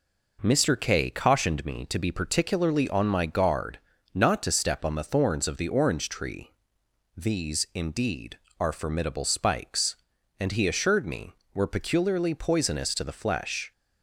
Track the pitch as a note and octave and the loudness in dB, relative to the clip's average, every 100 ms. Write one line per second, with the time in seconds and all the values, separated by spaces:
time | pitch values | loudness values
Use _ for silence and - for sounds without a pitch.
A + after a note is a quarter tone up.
0 | _ _ _ - G2+ C#3+ - C3 - F2+ | _ _ _ -2 2 4 2 0 2 2
1 | B1+ - A#2+ C3+ F2+ D2 C#2 B1 - F#2+ | 2 0 2 4 2 -2 -4 -8 -6 -2
2 | F2 - F#2 - E3+ F#3 E3+ D3+ C3 G2 | -2 -2 -2 0 0 0 2 2 2 2
3 | G#2 F#2+ E2 - F#2 C#2+ A1 - _ _ | 2 2 0 2 4 2 -4 -12 _ _
4 | _ F#2 B2+ G3+ - - F2 D2+ D#2+ D#2 | _ 2 2 2 0 0 0 0 -2 -2
5 | D#2 C#3+ C3 D2+ D2 C#2 E2+ B2 D3 D#2 | 0 2 2 2 -4 -4 -2 2 2 0
6 | - - C2 G1+ - _ _ _ _ _ | -4 -6 -8 -8 -16 _ _ _ _ _
7 | _ - G2 G2+ D#2 D2+ - F2+ E2 D#2+ | _ -6 -2 -2 -2 -2 -4 -4 -4 -2
8 | B2 C#2+ A1+ - _ _ E2+ - D#2+ D#2+ | -2 -4 -10 -18 _ _ -2 -2 -2 0
9 | D#2 C#2 C#2 - G#2+ C#2 - - - - | -2 -2 -2 0 0 0 -4 -2 -2 -4
10 | _ _ _ _ F#2 G2+ F#2+ - F#3 G#3 | _ _ _ _ -2 2 0 2 2 0
11 | G#2 A#1 - _ _ - G2 G2+ - E3 | 0 -8 -12 _ _ -2 -2 -2 0 2
12 | F#3+ F#3 E3+ D#3 - E3 - D2 C2+ - | 2 0 0 -2 0 2 2 -2 -2 -4
13 | C#2+ - A2 D#2 - - - _ _ _ | -6 -4 -2 -2 -2 -6 -8 _ _ _